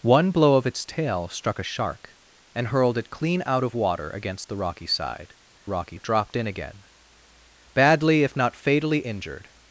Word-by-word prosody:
One 135 +11 +6
blow 150 -6 +6
of 130 - +3
its 125 - -2
tail 120 - -3
struck - - -4
a - - -4
shark, - - -6 0.4
and 120 0 -3
hurled 125 -1 +2
it 115 -1 -4
clean 175 +3 -2
out 130 -1 +1
of 120 -1 -3
water 90 -7 -1
against 95 -1 -8
the 100 - -8
rocky 90 -3 -6
side, - - -3 0.3
rocky - - -6
it - - -15
dropped 110 0 -1
in 115 -2 -2
again, 100 0 -9 0.9
badly, 155 +2 +6
if 140 +1 -1
not 120 -3 +1
fatally 150 +2 +2
injured. 110 -7 -9
125 Hz, 180 wpm, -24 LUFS, 105-150 Hz, 0.9 s, One